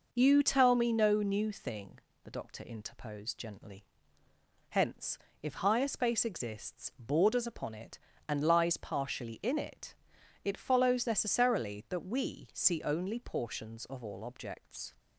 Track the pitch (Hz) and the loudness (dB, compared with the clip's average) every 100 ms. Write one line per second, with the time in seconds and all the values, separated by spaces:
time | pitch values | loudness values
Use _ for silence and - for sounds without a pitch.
0 | _ - 262 285 285 277 254 247 240 226 | _ 4 6 6 6 6 6 6 4 4
1 | 214 214 202 196 214 - - 107 98 - | 4 4 2 0 0 -4 -6 -6 -10 -16
2 | _ _ - 123 - - 107 113 - - | _ _ -8 -8 -8 -12 -10 -10 -10 -12
3 | 117 107 110 - 113 101 110 95 _ _ | -10 -8 -8 -8 -8 -10 -12 -14 _ _
4 | _ _ _ _ _ _ _ 202 135 - | _ _ _ _ _ _ _ 0 0 -2
5 | - - - _ 151 - 196 226 277 - | -10 -10 -14 _ -8 0 2 2 0 0
6 | 240 226 226 175 117 107 - _ - - | 0 0 -2 -4 -6 -6 -12 _ -16 -14
7 | 113 151 202 240 233 - 120 110 117 - | 0 4 6 4 -2 -8 -8 -8 -14 -16
8 | _ _ - 147 156 170 170 - - 147 | _ _ -2 0 4 4 4 -2 -2 -2
9 | 135 - 117 113 220 302 101 - - - | -2 -4 -6 -4 -2 -2 -4 -10 -18 -18
10 | _ - - _ 196 190 - 254 247 254 | _ -20 -20 _ -4 -4 2 4 4 2
11 | 240 220 196 - 247 202 107 104 - 180 | 0 0 0 2 4 2 0 -6 -6 -6
12 | 165 254 240 - 123 - - 170 - 160 | -2 -2 -2 -6 -12 -2 0 0 0 -2
13 | 185 240 - 151 117 - 110 113 - 131 | -2 -4 -4 -4 -4 -6 -8 -10 -10 -8
14 | 113 98 113 - 107 92 _ - - _ | -6 -6 -10 -8 -10 -10 _ -14 -14 _
15 | _ | _